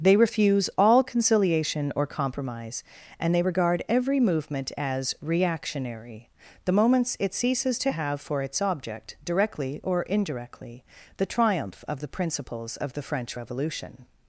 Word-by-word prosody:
They 190 +1 +8
refuse 205 -3 +5
all 230 +6 +8
conciliation 185 - +2
or 145 0 0
compromise, 125 -5 -5 0.4
and 165 +1 +1
they 175 - +3
regard 175 -1 +1
every 250 +4 +2
movement 155 - 0
as" 135 -2 -1
reactionary" 135 -9 -3 0.3
the 180 - +1
moments 240 +5 +4
it 195 -1 -1
ceases 255 +1 +1
to 270 - +1
have 145 -2 -3
for 145 -1 -3
its 135 +8 -2
object, 130 - -4
directly 170 -7 -1
or 180 -2 0
indirectly, 125 - -4 0.3
the 195 - +1
triumph 215 -3 0
of 150 -3 -4
the 150 - -7
principles 130 -9 -5
of 140 -3 -6
the 145 - -5
French 130 -4 -5
Revolution. 125 +2 -6
160 Hz, 145 wpm, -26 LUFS, 135-200 Hz, 0.4 s, They